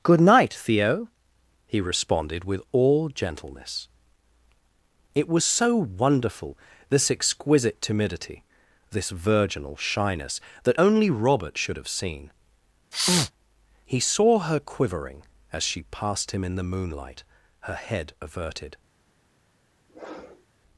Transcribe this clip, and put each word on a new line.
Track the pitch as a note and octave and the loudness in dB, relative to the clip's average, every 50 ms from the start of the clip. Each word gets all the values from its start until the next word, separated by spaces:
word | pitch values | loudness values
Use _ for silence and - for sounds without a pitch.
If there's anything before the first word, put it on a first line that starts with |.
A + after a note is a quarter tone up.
| _ | _
"Good | - F3 D#3 | 6 6 8
night, | E3+ F#3+ A3+ C4 E3 G#2+ | 8 8 8 8 6 4
Theo," | - - - - A2+ G#2 G#2 G#2+ C#3+ G3+ A#3 - _ _ _ _ _ _ _ _ _ _ _ | -2 -8 -2 0 2 2 4 2 0 0 -4 -10 _ _ _ _ _ _ _ _ _ _ _
he | _ - G#2+ | _ -2 -2
responded | F#2 F2+ F2+ - - - F#2+ E2 D#2 D2+ D#2+ F2 F2 | -2 -2 -2 -4 0 0 0 -2 0 -6 -8 -8 -6
with | F#2+ G2 F#2+ - _ | -6 -6 -6 -6 _
all | - B2+ B2+ C3+ C#3+ D3+ D#3+ D3+ | 0 2 4 4 4 2 0 -4
gentleness. | C3 - G#2+ F2+ D2+ - - C2+ C2+ C2 B1+ - - - - _ _ _ _ _ _ _ _ _ _ _ _ _ _ _ _ _ _ _ _ _ _ _ _ _ _ | -6 -6 -6 -6 -6 -8 -12 -16 -16 -16 -16 -12 -12 -12 -14 _ _ _ _ _ _ _ _ _ _ _ _ _ _ _ _ _ _ _ _ _ _ _ _ _ _
It | C#3+ D3 D3 | -2 0 2
was | E3 E3+ | 0 0
so | - - - - A#3+ A#3+ A#3+ | 2 2 0 2 2 2 2
wonderful, | A3+ F3 G#2 F#2 F2+ B2 C#3 D3 C3 A#2 G#2 - - - C#2+ C#2 _ - - - _ _ _ | 2 0 -2 -2 0 2 4 4 2 2 -2 -6 -6 -12 -12 -12 _ -20 -20 -20 _ _ _
this | C#3 C#3 - - | 0 2 2 2
exquisite | B2 - - - - _ - C#3+ D3+ C#3+ A#2+ A2 - _ | 0 0 -2 -4 -4 _ 2 4 4 4 4 2 -2 _
timidity, | - - G#2+ G#2 G#2+ F#2+ E2+ D#2+ - - C#2+ - _ _ _ _ _ _ _ _ _ _ | -4 -2 0 0 0 0 -2 -8 -12 -14 -16 -20 _ _ _ _ _ _ _ _ _ _
this | - G#2 - - | -6 -4 -4 -4
virginal | G2 E2+ E2+ G#2+ G#2+ G#2+ G2+ F#2 - E2 C#2+ C#2 D2 | -8 -4 0 2 4 4 2 0 -2 -8 -10 -12 -10
shyness | - - - - A2 G2+ G2+ F#2 D#2+ C#2 - - - - - - - _ | -8 -6 -4 -2 0 0 0 -2 -4 -6 -8 -10 -12 -12 -16 -20 -2 _
that | B2 B2 | 0 4
only | - F3 G3+ A3 A3 G#3+ G3+ | 4 4 4 6 4 4 2
Robert | C#3 G#2 G#2+ C3 C#3+ A2+ E2+ D2 _ | 2 2 2 2 2 2 0 -6 _
should | - - - E2 | -6 -6 -6 -6
have | D2 - - | -8 -8 -8
seen. | - - G2+ F2+ D#2 C#2+ C#2+ D#2 _ _ _ _ _ _ _ _ _ _ _ _ - - - - F3+ E3+ C3 - _ _ _ _ _ _ _ _ _ _ _ | -8 -6 -6 -6 -6 -8 -14 -18 _ _ _ _ _ _ _ _ _ _ _ _ -4 -2 0 2 2 2 2 -2 _ _ _ _ _ _ _ _ _ _ _
He | _ - B2 | _ -2 -2
saw | - - - - G#3 A#3 A#3 G#3+ | 0 0 2 4 6 6 6 4
her | E3+ D#3 D#3+ C#3+ | 2 0 -2 -2
quivering | - - - - C#3 G#2 F2+ D#2 C#2 C2 C2+ D2 - - _ _ _ _ | -2 -8 -2 -2 0 0 0 -6 -8 -10 -14 -18 -20 -20 _ _ _ _
as | - D#2+ | -6 -4
she | - - - F2+ D2+ | -4 -4 -4 -8 -10
passed | _ - - G#2+ G#2 G2+ - - - | _ -10 -4 -4 -2 -2 -4 -6 -4
him | - G2 F#2 | -4 -4 -4
in | F2 F#2 | -2 -4
the | F#2+ F2+ | -4 -4
moonlight, | F2+ F#2 F#2+ F#2 F2 D#2 C#2+ C2+ C2+ - - - _ _ _ _ _ _ _ | -4 -4 -4 -4 -6 -6 -8 -12 -14 -16 -20 -20 _ _ _ _ _ _ _
her | - - F2 | -12 -10 -10
head | - - - A2+ F2+ D#2+ - _ _ | -10 -8 -6 -6 -6 -6 -10 _ _
averted. | D#2 D#2 - F#2 E2+ D#2 - - D2+ C#2 - _ _ _ _ _ _ _ _ _ _ _ _ _ _ _ _ _ _ _ _ _ _ _ _ - - - - - - - - _ _ _ _ _ _ _ _ | -16 -12 -10 -8 -8 -8 -8 -10 -14 -14 -18 _ _ _ _ _ _ _ _ _ _ _ _ _ _ _ _ _ _ _ _ _ _ _ _ -18 -16 -16 -16 -16 -18 -20 -20 _ _ _ _ _ _ _ _